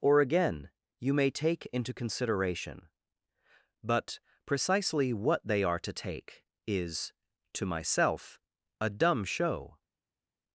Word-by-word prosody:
"Or 145 +1 +7
again, 145 - +2 0.3
you 135 +3 +1
may 140 -1 +4
take 160 +4 -1
into 125 0 -3
consideration" 110 -7 -2 0.9
(but - - 0 0.3
precisely 150 -3 +2
what 105 -2 +1
they 105 -2 +2
are 85 -3 +1
to - - -6
take - - -9 0.2
is, 90 -6 -2 0.4
to 95 - -2
myself, 80 -2 +1 0.4
a 110 - +1
dumb 115 +3 +3
show!). 90 - -2
120 Hz, 115 wpm, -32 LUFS, 95-145 Hz, 0.9 s, Or